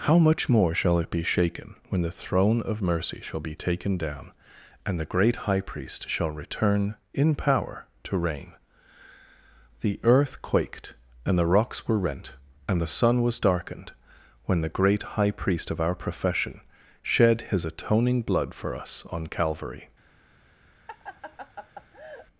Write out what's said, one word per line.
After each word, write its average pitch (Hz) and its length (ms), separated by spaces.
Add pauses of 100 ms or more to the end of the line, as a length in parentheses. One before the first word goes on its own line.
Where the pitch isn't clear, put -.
How 165 120
much 156 320
more 98 240
shall 87 240
it 82 140
be 85 100
shaken - 540 (140)
when 92 120
the 82 160
throne 104 460
of 107 180
mercy 85 400
shall - 180
be 78 140
taken 92 440
down, 73 340 (520)
and 90 160
the 80 120
great 104 360
High 98 140
Priest - 480
shall 82 220
return 101 640 (180)
in 147 220
power - 500 (200)
to 98 120
reign! 82 360 (1300)
The 101 200
earth 131 400
quaked, - 540 (280)
and 90 140
the 85 80
rocks 95 420
were 110 120
rent, 78 340 (340)
and 90 140
the 80 120
sun 120 280
was 120 180
darkened, 90 520 (540)
when 87 160
the 80 140
great 98 280
High 104 260
Priest 92 400
of 82 100
our 85 140
profession - 680 (420)
shed 117 480
His 82 160
atoning 120 560
blood 80 320
for 73 200
us - 380
on 82 140
Calvary. 78 640 (2500)